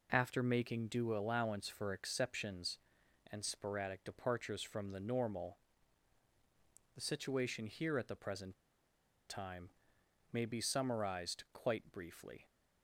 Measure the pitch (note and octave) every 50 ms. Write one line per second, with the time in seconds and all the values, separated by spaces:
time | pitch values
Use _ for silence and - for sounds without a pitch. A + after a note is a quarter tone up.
0 | _ - - B2+ B2 - - C3+ B2 B2 B2 A#2+ A#2+ - A#2+ A2+ A2+ G#2+ - B2
1 | A#2 A2+ A2 G#2 G2+ A2+ A#2 A#2+ A#2 A2 G#2 G2+ - - - - G#2 G2+ F#2+ -
2 | - - - - B2+ - - - - G#2+ F#2+ F2 F2 - - - _ _ _ _
3 | _ _ _ _ _ - - G#2 G#2 - - _ - G2+ G2+ G2+ G2 F#2+ F#2+ F#2
4 | _ - G2 - - B2+ A#2+ A#2 - - G#2+ F#2+ - - - A2 G2+ G2 G2 F#2+
5 | F#2+ A2 B2 B2+ B2 A2 G2+ F2+ F2 F2+ F2+ _ _ _ _ _ _ _ _ _
6 | _ _ _ _ _ _ _ _ _ _ _ _ _ _ _ - _ _ _ C3
7 | - - D#3 D3 - C#3+ C3+ C3 B2+ B2 - - A2 G#2+ - - D#3+ D#3+ D3+ B2+
8 | A2 - - - - G#2+ G2 F#2 G2 F#2 - _ _ _ _ _ _ _ _ _
9 | _ _ _ _ _ - - G#2 G2 F#2 F#2 F2+ F2+ - - _ _ - _ _
10 | _ _ _ _ _ _ - A#2+ A#2 A2 A#2+ A2+ G#2 - - C#3 C3 C3 A#2+ A2
11 | G#2 G2 F#2 F2+ F2 - - - - _ _ - - B2+ A2+ G#2+ - - - G2+
12 | F2 D#2+ - - - - B1 - - _ _ _ _ _ _ _